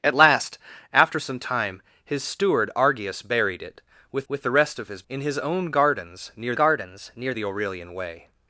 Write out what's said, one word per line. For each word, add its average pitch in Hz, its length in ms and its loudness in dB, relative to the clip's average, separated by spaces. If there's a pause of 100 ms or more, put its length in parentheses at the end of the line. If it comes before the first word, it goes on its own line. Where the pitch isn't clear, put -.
At 139 120 2
last, 147 440 6 (360)
after 147 260 4
some 131 200 -6
time, 104 420 -4 (220)
his 143 200 -4
steward 135 520 2
Argius 120 460 2
buried 101 400 0
it, - 200 -14 (300)
with 131 160 -4
with 139 160 -6
the 123 80 -2
rest 147 280 2
of 110 100 -10
his 98 200 -12
in 135 140 -8
his 143 160 -2
own 175 320 -4
gardens 127 680 0
near 120 200 -4
gardens 117 600 -2
near 127 180 -6
the 113 100 -6
Aurelian 95 500 -6
Way. 87 340 -10 (220)